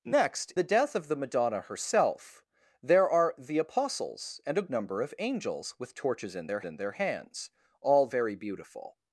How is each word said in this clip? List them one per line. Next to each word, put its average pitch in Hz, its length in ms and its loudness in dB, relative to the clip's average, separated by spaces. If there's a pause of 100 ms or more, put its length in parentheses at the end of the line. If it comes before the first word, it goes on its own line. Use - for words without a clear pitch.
Next, 156 520 0
the 180 80 2
death 226 320 2
of 160 140 -4
the 151 60 2
Madonna 120 460 0
herself, - 800 0 (380)
there 175 260 6
are 170 300 4
the 143 220 -2
Apostles, 156 840 -4
and 147 140 -2
a 202 120 -2
number 104 320 -2
of - 160 -6
angels 110 640 -4
with - 160 -10
torches 110 400 -4
in 82 120 -8
their 101 200 -4
in 80 120 -8
their 101 160 -6
hands, - 600 -6 (280)
all 139 280 4
very 117 260 -2
beautiful. 95 600 -12 (160)